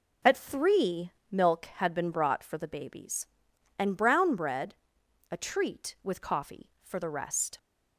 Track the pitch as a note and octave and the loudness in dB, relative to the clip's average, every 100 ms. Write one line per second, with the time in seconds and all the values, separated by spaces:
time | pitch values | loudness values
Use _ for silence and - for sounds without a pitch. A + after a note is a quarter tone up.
0 | _ _ B3 C4+ - C#4 D4+ G#4 G#3+ E3+ | _ _ 4 4 -4 0 4 4 2 -2
1 | F3 _ _ F#3+ F3 E3 - - F3+ E3+ | -8 _ _ 4 4 4 -6 -4 -2 0
2 | F3 D#3+ D3 B2+ - D#3 D#3 D3 C3+ - | -2 0 0 0 -4 -8 -8 -8 -10 -14
3 | - - - _ _ _ _ - G3 F#3 | -10 -10 -10 _ _ _ _ -2 -2 2
4 | A3 D4+ F#4 G3+ D3+ B2+ F#3 - _ _ | 4 6 4 2 0 -2 -6 -10 _ _
5 | _ _ _ F3 - F#4+ D#4 - - - | _ _ _ -8 -4 -2 -2 -4 -12 -10
6 | F#3+ F3+ - D#3+ C#3 - - _ - F#3 | -8 -6 -2 -2 -2 -16 -18 _ -8 -6
7 | E3+ D3 - - - - _ _ _ | -4 -4 -4 -4 -4 -8 _ _ _